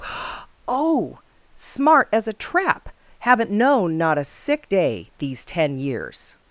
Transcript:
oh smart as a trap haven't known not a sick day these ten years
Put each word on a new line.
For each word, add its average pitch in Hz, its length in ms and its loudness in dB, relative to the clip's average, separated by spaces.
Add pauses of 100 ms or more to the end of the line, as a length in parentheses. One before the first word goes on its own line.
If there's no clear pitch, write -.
(680)
oh 269 500 0 (380)
smart 277 560 2
as 220 160 2
a 214 60 -6
trap - 560 -2 (300)
haven't 233 320 2
known 208 460 4
not 160 200 2
a 147 60 -2
sick - 480 -4
day 127 480 0
these 139 260 -6
ten 147 360 -2
years 117 580 -6 (140)